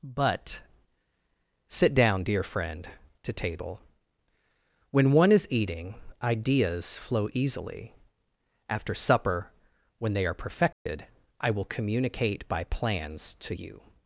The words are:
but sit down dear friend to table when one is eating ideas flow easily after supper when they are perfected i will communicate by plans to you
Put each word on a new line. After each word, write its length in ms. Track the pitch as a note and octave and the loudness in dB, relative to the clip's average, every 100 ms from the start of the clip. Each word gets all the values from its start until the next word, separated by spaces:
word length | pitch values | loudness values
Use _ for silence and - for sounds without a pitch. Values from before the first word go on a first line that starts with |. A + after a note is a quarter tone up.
but 600 | C#3 B2+ C3+ F2+ - - - _ _ _ _ _ _ _ _ _ _ | -10 0 0 0 -6 -12 -16 _ _ _ _ _ _ _ _ _ _
sit 260 | - F3 | 2 4
down 300 | C3 A2+ F#2+ | 6 4 2
dear 200 | F#2 G#2 | 0 -2
friend 460 | - G#2 E2 D#2+ - - - _ | -2 -4 -6 -8 -14 -18 -20 _
to 100 | - | -8
table 480 | - F2+ E2 E2+ - - _ _ _ _ _ _ _ _ _ _ | -4 -4 -6 -10 -10 -16 _ _ _ _ _ _ _ _ _ _
when 220 | C#3 C3+ | 4 6
one 200 | D3 F#3 | 8 8
is 160 | G#3 - | 6 4
eating 440 | A#2+ G2 E2 F2+ G#2+ - - | 0 -2 -4 -10 -12 -16 -4
ideas 720 | A#2+ A#2 B2 C3+ F#2 F2 - - | -2 0 2 2 2 0 -2 -4
flow 320 | - A#2 G#2 | -2 -2 0
easily 640 | B2 C#3 G2 E2+ - - - _ _ _ _ _ _ - | 0 0 -2 -4 -10 -14 -18 _ _ _ _ _ _ -6
after 280 | G#2+ - | -6 -4
supper 560 | G2+ - A#2+ G2 F2 - _ _ _ _ _ | -2 4 4 2 -4 -6 _ _ _ _ _
when 140 | A2+ | -2
they 120 | G2+ | 0
are 80 | F2+ | -2
perfected 720 | - - - E3+ _ - D#2 - _ _ _ | -4 -10 0 0 _ -8 -8 -12 _ _ _
i 120 | B2+ | -2
will 140 | G2+ | -2
communicate 840 | G2 - G#2 A#2 B2+ - A2+ G2+ - | -4 -4 -2 0 -2 -2 -2 -2 -4
by 160 | F2 | -4
plans 720 | - - A#2 F#2+ D2+ D#2 - - | -2 -2 0 -2 -4 -8 -10 -10
to 140 | - | -8
you 360 | F2+ F2 - - _ | -8 -10 -14 -20 _